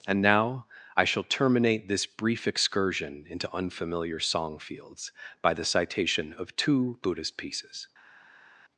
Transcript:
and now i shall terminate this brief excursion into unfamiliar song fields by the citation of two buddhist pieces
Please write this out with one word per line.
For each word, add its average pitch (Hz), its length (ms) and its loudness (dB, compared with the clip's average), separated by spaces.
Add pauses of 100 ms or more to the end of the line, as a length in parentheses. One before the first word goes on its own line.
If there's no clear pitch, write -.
and 98 140 2
now 107 440 4 (320)
i 92 80 6
shall 95 200 0
terminate 117 640 4
this 101 180 0
brief 113 400 -2
excursion 85 800 0
into - 240 -6
unfamiliar 85 640 -4
song 78 400 -4
fields - 540 -14 (300)
by 85 100 4
the 82 120 -4
citation 87 720 0
of - 200 -10
two 127 460 0
buddhist 80 340 -4
pieces - 520 -12 (880)